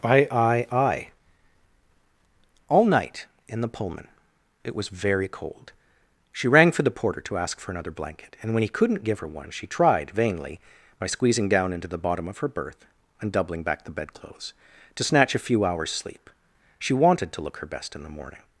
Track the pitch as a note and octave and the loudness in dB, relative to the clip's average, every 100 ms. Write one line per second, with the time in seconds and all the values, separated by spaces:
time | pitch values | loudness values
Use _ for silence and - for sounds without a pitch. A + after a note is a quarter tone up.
0 | A2+ C3 C#3+ B2 A2+ A#2+ A#2+ B2 C3+ D#2+ | 6 4 4 2 2 2 0 0 0 0
1 | - _ _ _ _ _ _ _ _ _ | -6 _ _ _ _ _ _ _ _ _
2 | _ _ _ _ _ _ _ E3+ A3+ C#3+ | _ _ _ _ _ _ _ 4 6 4
3 | D2 - - _ - A2 A#2 - G2 D#2+ | 2 -12 -18 _ -12 -6 -6 -4 -6 -8
4 | - _ _ _ _ _ A2+ G#2+ G2+ F#2 | -16 _ _ _ _ _ -8 -6 -8 -2
5 | G2+ G2 F#2+ - D#2 - - _ _ _ | 0 2 0 -6 -12 -12 -20 _ _ _
6 | _ _ _ - B2 D3 E3+ D#3 C3+ - | _ _ _ -4 6 8 8 4 0 0
7 | G#2+ E2+ - F#2 F2 - - F2 E2+ D#2+ | -4 -4 -6 -4 -4 -6 -10 -8 -8 -10
8 | D2+ D2+ - - A2 A2+ A2 - A#3+ A3 | -10 -12 -20 -10 -2 0 0 2 2 2
9 | A2+ G#2 D#2+ D2+ D2 - - - E3+ F#2 | -2 -4 -6 -12 -12 -14 -10 4 4 4
10 | D2 G2+ A2+ F2 C#2+ E2 - - _ _ | 0 0 0 0 -8 -14 -20 -20 _ _
11 | F#2+ - B2 A#2 G2+ G2 F#2 F2 F2 E2+ | -6 2 2 2 4 2 2 -4 -6 -4
12 | F2 F2 E2+ G2 C#3+ - C2+ - _ _ | -2 -2 -4 -6 -6 -6 -10 -14 _ _
13 | _ _ G#2+ G2 E2+ E2 E2 D2+ - D#2+ | _ _ -2 -2 -2 -4 -4 -6 -6 -10
14 | D2+ - - - - _ _ - - - | -10 -14 -20 -16 -16 _ _ -20 -18 -6
15 | - D3+ C3 B2+ - A#2 F#2+ E2+ D#2 - | 0 4 4 0 0 2 2 -2 -6 -8
16 | - - - _ _ _ _ _ - C3+ | -12 -18 -20 _ _ _ _ _ -2 4
17 | E3 F3+ E2 - D2+ - D2 - - - | 4 4 -2 -8 -10 -10 -12 -10 -12 -14
18 | D2 D2+ C2+ - _ _ | -14 -12 -14 -16 _ _